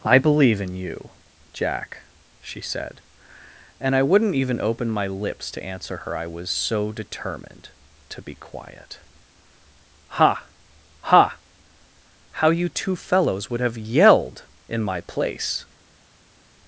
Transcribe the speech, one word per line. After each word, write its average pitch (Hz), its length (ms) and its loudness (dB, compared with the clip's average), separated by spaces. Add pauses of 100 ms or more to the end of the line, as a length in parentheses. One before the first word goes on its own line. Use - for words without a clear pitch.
'I 120 160 6
believe 135 400 4
in 90 140 -4
you, 90 380 -8 (420)
Jack,' - 460 -4 (420)
she - 200 -14
said. - 400 -8 (800)
And 135 160 0
I 135 80 4
wouldn't 190 320 4
even 127 240 0
open 113 300 0
my 104 180 -2
lips 98 440 -6
to - 120 -10
answer 92 340 -8
her 82 180 -6
I 82 120 -6
was 85 220 -8
so 107 420 -2
determined - 800 -10 (400)
to - 120 -12
be 73 140 -12
quiet. - 640 -16 (1080)
Ha! 143 360 2 (580)
ha! - 360 4 (1000)
how 156 140 4
you 170 200 0
two - 260 -4
fellows 127 560 0
would 117 100 -2
have 120 160 -2
yelled, 113 680 4 (220)
in 113 140 -2
my 95 200 -2
place!" - 680 -4 (1000)